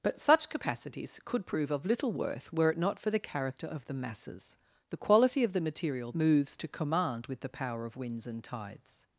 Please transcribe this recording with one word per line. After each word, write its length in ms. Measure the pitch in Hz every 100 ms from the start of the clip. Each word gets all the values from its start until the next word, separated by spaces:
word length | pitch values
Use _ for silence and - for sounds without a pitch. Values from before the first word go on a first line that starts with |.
But 160 | - -
such 300 | - 320 -
capacities 680 | 302 247 117 139 135 - -
could 220 | - 240
prove 240 | - 156 143
of 160 | 143
little 260 | 170 233 262
worth 400 | 160 - - -
were 200 | 160 160
it 60 | 160
not 220 | 180 -
for 120 | 214
the 80 | 214
character 480 | - 147 135 - 160
of 180 | 156
the 80 | -
masses, 640 | 135 123 110 - 92 - - _ _ _
the 80 | -
quality 460 | - 214 254 277
of 100 | 226
the 80 | 180
material 500 | 160 - 156 127 120
moves 420 | 160 160 147 143 -
to 100 | 160
command 600 | - 147 165 170 117 117
with 140 | 131
the 80 | 127
power 360 | - 131 117
of 100 | 117
winds 300 | 131 123 117 120
and 160 | 113
tides. 600 | - 117 101 104 - - _